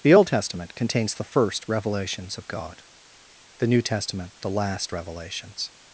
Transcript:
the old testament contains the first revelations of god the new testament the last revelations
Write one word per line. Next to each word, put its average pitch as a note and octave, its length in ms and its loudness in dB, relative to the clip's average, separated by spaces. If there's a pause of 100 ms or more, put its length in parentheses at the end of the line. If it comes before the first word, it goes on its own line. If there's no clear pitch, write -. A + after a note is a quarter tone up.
the D3+ 120 10
old G3 160 10
testament F#2 480 -4
contains A2+ 400 -2
the - 80 -8
first - 440 0
revelations G2+ 680 -4
of - 100 -16
god D#2+ 360 -10 (760)
the A#2+ 100 0
new A#2+ 140 6
testament G2 500 -4 (100)
the - 80 -6
last G2 440 -4
revelations E2+ 800 -10 (220)